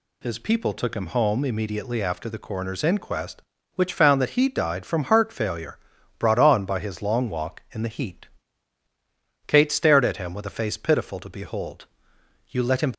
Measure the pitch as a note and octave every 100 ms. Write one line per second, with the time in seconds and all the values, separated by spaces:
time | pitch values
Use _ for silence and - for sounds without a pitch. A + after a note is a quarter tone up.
0 | _ _ B2 A2+ - A3+ A2 G2+ A#2+ A2
1 | F#2 B2+ G#2+ A2 C#3+ A2 A2 G#2+ A#2+ A#2+
2 | G2 - A2+ G#2 - F#2+ F#2 F#2 D#3 G3
3 | - D#2+ F2 - _ _ _ - F3+ -
4 | D3+ C#3 C3 - C4 - E2+ F2 - D#3+
5 | C3+ A3 A3 - G#2 E2+ D#2 - _ _
6 | _ _ A2+ A2 D3+ A#2 G2 F#2+ G2+ F2+
7 | G2+ A2+ B2 E2 D#2+ - _ A2 A2+ -
8 | A2 - - _ _ _ _ _ _ _
9 | _ _ _ _ - D3+ D3 - D#3+ C#3+
10 | A#2+ F#2+ F2+ F#2+ G2 - A2 - - C#3+
11 | - F#2 F#2+ G2 F#2+ G#2+ E2+ - - _
12 | _ _ _ _ _ B2+ A#2+ C3 C#3